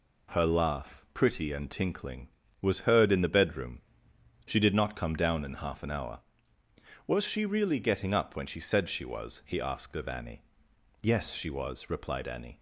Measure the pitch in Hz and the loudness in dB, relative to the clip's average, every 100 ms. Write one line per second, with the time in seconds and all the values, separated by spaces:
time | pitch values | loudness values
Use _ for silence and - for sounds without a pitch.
0 | _ _ - 87 82 85 82 71 - - | _ _ -4 2 4 4 2 0 -8 -20
1 | _ - 123 - 76 71 73 - 92 - | _ 2 2 2 -4 -4 -6 -2 -4 -4
2 | 69 64 64 _ _ _ 98 95 - 117 | -10 -10 -14 _ _ _ 0 2 4 6
3 | 107 95 87 98 92 80 62 58 _ _ | 8 6 6 6 4 0 -10 -12 _ _
4 | _ _ _ _ - 110 104 101 104 - | _ _ _ _ -2 4 4 4 2 0
5 | 82 78 82 82 69 67 71 67 71 71 | -4 0 0 0 -4 -6 -8 -8 -6 -6
6 | 62 57 _ _ _ _ _ _ - - | -6 -10 _ _ _ _ _ _ -20 -16
7 | - 180 202 214 208 214 202 139 110 98 | -2 0 0 -4 -2 0 0 2 2 0
8 | 95 101 - - 69 82 - 104 87 - | 2 0 0 -8 -8 -6 2 2 2 -6
9 | 64 57 57 - - 85 65 65 - 80 | -6 -8 -8 -12 -6 -4 -2 -6 -6 -6
10 | 62 64 58 57 _ _ _ _ _ _ | -6 -8 -10 -14 _ _ _ _ _ _
11 | 104 113 - - 85 67 65 65 - 80 | 0 0 0 -4 -6 -4 -6 -8 -6 -6
12 | - 67 65 60 60 60 | -4 -6 -6 -8 -12 -16